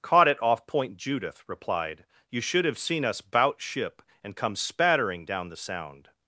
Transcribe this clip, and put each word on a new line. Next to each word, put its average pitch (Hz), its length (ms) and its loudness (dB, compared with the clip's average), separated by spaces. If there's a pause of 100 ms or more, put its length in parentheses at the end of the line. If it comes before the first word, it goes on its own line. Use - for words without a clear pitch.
"Caught 170 260 6
it 143 140 2
off 117 260 2
Point 131 300 -2
Judith," 113 500 -6
replied. 85 580 -4 (240)
"You 120 120 -4
should 175 240 0
have 143 120 0
seen 160 280 -2
us 107 160 -2
'bout - 400 2
ship - 400 -6 (220)
and 104 120 -12
come 110 200 -2
spattering 120 720 0
down 90 260 -6
the 82 80 -12
Sound. 73 520 -10 (180)